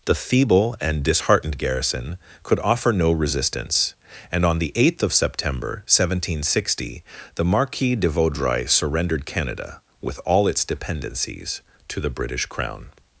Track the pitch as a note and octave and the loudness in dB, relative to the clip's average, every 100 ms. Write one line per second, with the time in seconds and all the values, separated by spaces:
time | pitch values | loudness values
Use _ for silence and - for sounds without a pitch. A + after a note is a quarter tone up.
0 | - F2 - B2+ A#2 F#2+ A2+ - D#2 D2+ | 0 -2 2 2 6 4 4 -2 -2 0
1 | C#2+ D#2 - G#2 D2+ C2+ C#2 C2 C2 C2 | 0 0 4 2 2 -4 -2 -2 -2 -4
2 | B1+ F2+ - - - G2 G#2 A#2+ B2 G#2 | -6 -10 -14 -20 -2 0 2 2 2 2
3 | E2 D#2+ D2 C2+ B1+ A#1+ A#1 - - - | 4 4 2 0 -2 -4 -2 -2 -2 -6
4 | - - - F2 F2 E2 D#2+ A2 C3 - | -20 -20 -6 0 2 2 0 2 2 2
5 | F#2+ - D2+ - D2 C2 A1+ D#2 - - | 0 2 0 -2 -4 -2 -4 -8 0 2
6 | F2+ F2+ - D#2 D2 - G2+ - B1 A1+ | 4 0 -2 -2 0 0 0 -4 -6 -10
7 | - - - - E2+ G#2+ C3+ - B2+ A#2+ | -16 -20 -12 0 2 4 2 0 0 2
8 | F2 D#2+ D#2+ D2 C2 A#1+ B1 - D2+ D#2+ | 2 4 2 2 0 0 2 2 2 0
9 | F2 D#2+ - - C2 G#1 G1+ - _ _ | 0 -2 -4 -4 -4 -6 -10 -14 _ _
10 | B1 A#1+ - F#2+ G2+ D2+ - - - D#2+ | -8 -6 2 4 4 0 -4 -4 -4 -4
11 | A1+ A#1+ - G1+ - - _ _ - - | -6 -6 -8 -8 -10 -12 _ _ -10 -4
12 | D2 B1+ B1 B1 - - A#1 G#1 - - | -4 -4 -4 -4 -6 -4 -6 -6 -14 -20
13 | _ _ | _ _